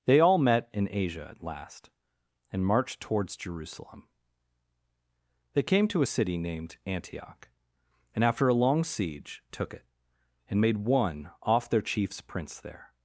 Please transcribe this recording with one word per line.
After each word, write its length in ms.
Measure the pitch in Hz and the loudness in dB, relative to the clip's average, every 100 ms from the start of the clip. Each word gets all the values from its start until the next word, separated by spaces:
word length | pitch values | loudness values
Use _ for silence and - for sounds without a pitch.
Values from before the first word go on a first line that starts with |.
They 140 | - 143 | 6 6
all 180 | 170 190 | 6 6
met 320 | 131 117 117 | 4 4 0
in 140 | 104 98 | -4 -2
Asia 380 | 101 92 85 76 | 0 -2 -4 -14
at 140 | 76 | -10
last, 460 | 82 73 71 - - _ _ _ _ _ _ | -10 -10 -12 -18 -20 _ _ _ _ _ _
and 120 | 95 | -2
marched 360 | 95 110 127 - | 2 2 0 -10
towards 360 | - 107 101 - | -4 -2 -2 -8
Jerusalem. 720 | 95 85 78 - - 73 _ _ _ _ _ _ _ _ _ _ _ _ _ _ _ | -10 -8 -10 -14 -16 -18 _ _ _ _ _ _ _ _ _ _ _ _ _ _ _
They 100 | 143 | -2
came 260 | - 190 214 | 2 2 2
to 140 | 175 | 2
a 40 | |
city 320 | 127 - 92 87 | 0 0 0 0
named 400 | 85 82 82 - - | -4 -6 -8 -12 -6
Antioch, 640 | 92 - - - - - _ _ _ _ _ _ | -6 -6 -14 -14 -20 -20 _ _ _ _ _ _
and 100 | - | 0
after 240 | 117 - 135 | 0 4 4
a 60 | |
long 300 | 120 123 156 | 4 4 2
siege 580 | 165 - 87 73 - - _ | 0 -2 -4 -4 -12 -18 _
took 200 | - 95 | -8 -8
it, 120 | - _ _ _ _ _ _ _ | -8 _ _ _ _ _ _ _
and 120 | 104 | 2
made 180 | 113 107 | 2 0
one 520 | 104 135 101 73 76 - | 0 2 0 -4 -12 -8
off 280 | - 117 - | 0 0 2
their 120 | 113 | -2
chiefs 380 | - - 95 - | 0 -2 -2 -4
Prince 400 | - 92 80 - | -8 -8 -8 -12
there. 320 | 76 78 - _ | -14 -16 -20 _